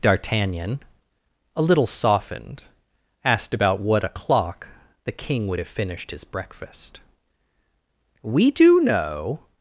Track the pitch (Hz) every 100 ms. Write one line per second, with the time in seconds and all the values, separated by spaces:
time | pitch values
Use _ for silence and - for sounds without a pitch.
0 | 110 95 - 110 98 85 87 135 - _
1 | _ _ _ _ _ - 160 170 120 -
2 | 113 104 - - 55 139 - _ _ _
3 | _ _ 135 113 - 113 101 98 101 107
4 | 92 - - 127 85 - - - _ _
5 | - - - 131 101 90 - - 98 85
6 | - - - 95 - - - - - -
7 | _ _ _ _ _ _ _ _ _ _
8 | _ _ 110 127 254 - 330 349 269 104
9 | 76 76 82 151 _ _